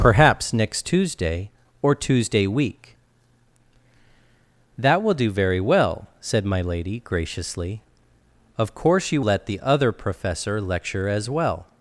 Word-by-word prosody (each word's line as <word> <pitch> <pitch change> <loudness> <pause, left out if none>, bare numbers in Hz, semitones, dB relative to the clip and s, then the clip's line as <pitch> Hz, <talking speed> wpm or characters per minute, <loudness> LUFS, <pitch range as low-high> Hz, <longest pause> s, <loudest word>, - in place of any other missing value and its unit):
Perhaps 140 +5 +7
next 110 -3 -1
Tuesday 105 - -1 0.3
or 145 0 +6
Tuesday 115 -7 +1
week" 125 +1 -3 1.8
"That 165 +8 +4
will 215 -2 +3
do 120 - 0
very 95 -2 +1
well," - - +2
said 110 -3 -1
my 95 -2 -1
Lady, 90 +6 -5
graciously. 90 +2 -5 0.8
"Of 110 -1 -2
course 175 +7 +2
you 150 -3 +2
let 100 -2 +1
the 100 -4 -6
Other 135 -3 +3
Professor 105 +2 -4
lecture 95 +1 -4
as 105 +3 -2
well?" 160 +4 -2
110 Hz, 125 wpm, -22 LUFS, 95-140 Hz, 1.8 s, Perhaps